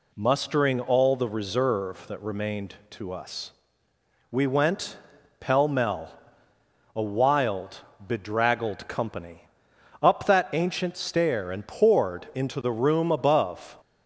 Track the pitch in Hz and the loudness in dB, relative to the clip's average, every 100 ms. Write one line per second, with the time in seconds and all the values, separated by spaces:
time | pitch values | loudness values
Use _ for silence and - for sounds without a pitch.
0 | _ - 107 139 - 147 139 127 123 127 | _ -2 0 0 0 0 2 0 2 4
1 | 131 131 120 110 98 107 131 104 92 92 | 4 2 -2 -2 -2 0 2 0 -2 -10
2 | - 101 104 104 107 104 98 - _ - | -12 -8 -6 -4 -4 -4 -8 -14 _ -12
3 | 98 90 - - - _ _ _ _ _ | -8 -8 -10 -12 -14 _ _ _ _ _
4 | _ _ _ 123 139 139 151 202 - - | _ _ _ -2 2 2 2 0 -8 -14
5 | - - _ _ - 135 151 135 113 87 | -20 -20 _ _ 2 2 4 2 0 -2
6 | 80 - - _ _ _ _ _ _ 113 | -8 -16 -20 _ _ _ _ _ _ -4
7 | 107 101 131 147 123 98 95 - - _ | -4 2 4 4 2 -2 -8 -16 -20 _
8 | 95 113 95 110 117 117 113 95 - - | -6 -6 -2 2 4 2 -2 -6 -8 -6
9 | 113 104 85 82 _ _ _ _ _ - | -4 -6 -12 -18 _ _ _ _ _ 2
10 | 160 196 - 185 - 147 180 - 180 - | 2 4 2 2 2 -2 -2 -2 -6 -6
11 | - 170 165 117 90 95 - - 220 185 | -4 0 0 0 -4 -6 -8 4 6 6
12 | 98 87 - 131 135 143 123 113 139 160 | 2 -4 -10 -6 -4 -2 -2 0 2 2
13 | 165 156 139 151 95 87 - - _ _ | 0 2 4 4 2 -6 -16 -20 _ _